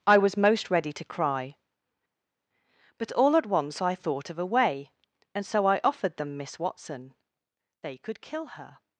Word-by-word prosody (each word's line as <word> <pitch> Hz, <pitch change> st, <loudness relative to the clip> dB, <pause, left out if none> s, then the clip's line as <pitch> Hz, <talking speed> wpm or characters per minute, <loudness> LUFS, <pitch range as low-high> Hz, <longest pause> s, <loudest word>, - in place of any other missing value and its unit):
I 205 Hz, 0 st, +10 dB
was 200 Hz, -1 st, +4 dB
most 205 Hz, 0 st, +3 dB
ready 165 Hz, -4 st, +2 dB
to -, -, -11 dB
cry; 140 Hz, -4 st, -3 dB, 1.4 s
but 230 Hz, -, -5 dB
all 280 Hz, +5 st, +5 dB
at 325 Hz, -, +3 dB
once 150 Hz, -3 st, -1 dB
I 180 Hz, 0 st, +1 dB
thought 140 Hz, -5 st, -5 dB
of 170 Hz, -, -11 dB
a 175 Hz, -, -2 dB
way, 185 Hz, -, +1 dB, 0.4 s
and 205 Hz, 0 st, -4 dB
so 205 Hz, 0 st, +1 dB
I 195 Hz, 0 st, +4 dB
offered 195 Hz, -, 0 dB
them 145 Hz, -1 st, -6 dB
Miss 140 Hz, +2 st, -10 dB
Watson, 135 Hz, -7 st, -7 dB, 0.7 s
they 130 Hz, -, -9 dB
could 220 Hz, +8 st, -10 dB
kill 315 Hz, +1 st, -8 dB
her. -, -, -17 dB
180 Hz, 175 wpm, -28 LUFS, 145-205 Hz, 1.4 s, I